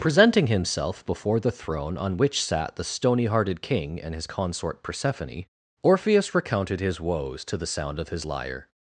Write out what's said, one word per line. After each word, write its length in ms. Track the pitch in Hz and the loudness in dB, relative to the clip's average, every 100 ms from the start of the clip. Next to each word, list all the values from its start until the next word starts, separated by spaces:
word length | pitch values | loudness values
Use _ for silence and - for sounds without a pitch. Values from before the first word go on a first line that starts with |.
Presenting 460 | 156 151 226 226 123 | 4 6 8 6 4
himself 580 | 101 87 - 73 - | 2 2 -2 -4 -4
before 340 | - 87 104 113 | -6 -2 0 2
the 120 | 113 | 0
throne 440 | - - 78 73 | -2 -6 -4 -4
on 220 | 90 98 90 | -4 -2 2
which 260 | 143 - | 2 2
sat 320 | - 80 80 | -2 -2 -2
the 80 | - | -6
stony 440 | - - 127 123 117 | -8 0 2 2 2
hearted 340 | 113 98 87 | 2 0 -2
king 400 | - 123 73 85 | -2 -2 -2 -6
and 140 | 80 | -6
his 100 | 80 | -8
consort 560 | - - 90 85 82 - | -6 -4 -4 -2 -6 -6
Persephone, 640 | - - 139 - 69 60 - _ _ _ | -10 -4 -4 -4 -8 -10 -14 _ _ _
Orpheus 500 | 180 185 214 202 190 | 4 4 6 4 4
recounted 460 | 180 - 104 92 92 | -2 0 -2 0 0
his 200 | 95 80 | 0 -2
woes 460 | 82 82 69 67 | -2 -2 -4 -8
to 120 | - 87 | -8 -6
the 120 | 80 | -4
sound 300 | - 71 73 | -4 -4 -6
of 100 | 78 | -6
his 160 | 85 | -6
lyre. 460 | 78 69 64 65 - _ | -6 -6 -6 -10 -14 _